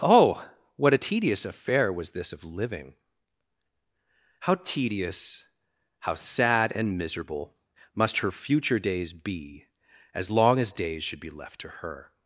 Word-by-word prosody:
Oh, - - +7 0.3
what 140 -1 +6
a 135 - +6
tedious 200 - +1
affair - - +1
was 85 -3 -5
this - - -4
of - - -14
living! 85 - -7 1.5
How 180 - +2
tedious, 115 - -2 0.6
how - - -2
sad 115 -2 +3
and 105 -4 -2
miserable, 80 -3 -6 0.4
must 110 +1 +2
her 100 - -1
future 135 +3 +1
days 90 -5 -3
be, 80 -5 -10 0.5
as 95 - -5
long 115 +4 +5
as 120 -5 0
days 80 -5 -5
should 80 - -4
be 80 - -12
left 75 -1 -16
to - - -12
her! - - -11
100 Hz, 140 wpm, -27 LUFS, 85-120 Hz, 1.5 s, Oh